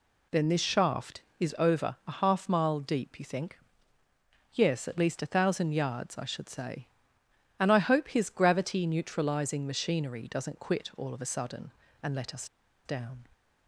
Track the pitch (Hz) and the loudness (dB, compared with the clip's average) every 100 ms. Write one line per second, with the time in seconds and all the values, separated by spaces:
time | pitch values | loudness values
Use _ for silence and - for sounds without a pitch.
0 | _ _ _ 160 151 170 - - 175 127 | _ _ _ 0 2 2 2 2 2 0
1 | - - _ _ 165 - 165 160 139 127 | -8 -18 _ _ -4 2 2 4 -2 -6
2 | - - 190 190 - 175 160 151 139 143 | -12 0 2 2 0 2 2 0 -2 -4
3 | - - 147 127 165 - _ _ _ _ | -4 -12 -10 -8 -8 -12 _ _ _ _
4 | _ _ _ _ _ - 190 123 - - | _ _ _ _ _ 2 4 4 -4 2
5 | 170 - 151 185 190 180 165 151 143 120 | 0 0 0 2 2 2 0 2 0 -4
6 | 139 - 127 - - - 123 110 - _ | -8 -10 -8 -10 -10 -10 -10 -10 -14 _
7 | _ _ _ _ _ _ 190 214 180 277 | _ _ _ _ _ _ 6 6 6 2
8 | - 254 190 - 180 175 185 190 170 160 | 4 0 0 4 6 6 0 -2 0 -2
9 | - - 147 147 143 143 139 139 - 170 | -2 -2 0 0 -2 -4 -4 -4 -2 -2
10 | 143 120 - 135 - - - 175 - - | -2 -6 -6 -6 -6 -10 -2 -2 -2 -10
11 | 131 127 123 - 123 - - _ _ _ | -8 -6 -6 -6 -6 -8 -12 _ _ _
12 | 151 135 120 131 - _ _ _ - 135 | -6 -4 -6 -10 -14 _ _ _ -8 -6
13 | 120 127 123 _ _ _ | -6 -12 -18 _ _ _